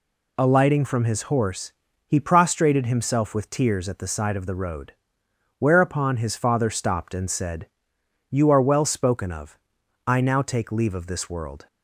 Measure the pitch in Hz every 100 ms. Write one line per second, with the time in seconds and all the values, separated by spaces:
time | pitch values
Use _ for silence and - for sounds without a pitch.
0 | _ _ _ - 131 131 139 147 135 127
1 | 117 107 - 143 98 92 - _ _ _
2 | _ 151 - 175 175 - 156 139 120 123
3 | - 120 107 107 - - 123 98 90 92
4 | 92 - 104 101 92 92 90 76 71 _
5 | _ _ _ _ _ _ 135 175 175 147
6 | 135 120 113 - 123 117 113 - 113 87
7 | - 90 95 - 90 82 - _ _ _
8 | _ _ _ 135 151 139 127 143 151 -
9 | 127 120 92 80 76 _ _ _ _ _
10 | - 127 131 135 135 120 104 110 113 92
11 | 85 90 - 85 76 71 - _